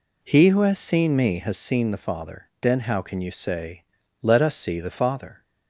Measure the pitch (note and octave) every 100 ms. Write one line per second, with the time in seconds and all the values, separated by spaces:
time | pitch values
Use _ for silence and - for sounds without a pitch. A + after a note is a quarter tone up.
0 | _ _ - C#3+ F#3 F#3+ G3+ G3 - E3
1 | E3 C3+ A#2+ F2+ A2 G2 - B2+ A2+ G2+
2 | - E2 E2 - - _ A#2+ B2+ A#2 G2+
3 | - F#2+ F2+ - - F2 E2 F2 _ _
4 | _ _ A2 A#2+ D#3 - - E2+ F2 -
5 | B2+ C3+ F2+ G2 _ _